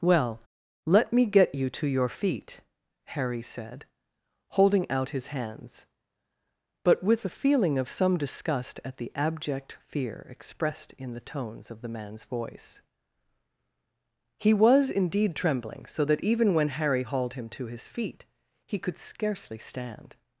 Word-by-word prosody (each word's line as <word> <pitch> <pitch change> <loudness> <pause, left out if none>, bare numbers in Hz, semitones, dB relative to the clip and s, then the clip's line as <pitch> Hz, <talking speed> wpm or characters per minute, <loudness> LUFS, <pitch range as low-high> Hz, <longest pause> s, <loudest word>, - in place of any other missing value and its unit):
"Well, 150 -11 +4 0.5
let 205 +9 +5
me 250 +1 +6
get 200 -6 +6
you 135 -2 -1
to 145 +4 -3
your 130 -2 +2
feet," 165 - -4 0.4
Harry 120 -2 -3
said, 120 0 -9 0.6
holding 195 -1 +5
out 130 0 0
his 135 -4 -4
hands, 120 -6 -8 1.0
but - - +5
with 225 +3 +3
a 190 - -5
feeling 240 - +3
of 130 -1 0
some 185 +4 +2
disgust 145 -2 -3
at 130 0 -9
the 120 - -7
abject 145 -2 -3
fear 130 -7 -6
expressed 155 +4 -5
in 130 -2 -8
the 120 - -9
tones 120 -7 -8
of 115 -1 -12
the 115 -1 -7
man's 110 0 -10
voice. 120 -2 -7 1.6
He 215 0 +6
was 255 +6 +7
indeed 195 0 +1
trembling 130 -11 -2
so 150 - -1
that 150 +1 +2
even 220 -2 +4
when 150 -2 +3
Harry 140 -3 +1
hauled 125 0 -3
him 120 -3 -7
to 125 +2 -7
his 120 +1 -9
feet 235 - -6 0.4
he 205 - -3
could 180 -4 -4
scarcely 210 - -4
stand. 125 -1 -9
145 Hz, 150 wpm, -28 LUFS, 125-190 Hz, 1.6 s, was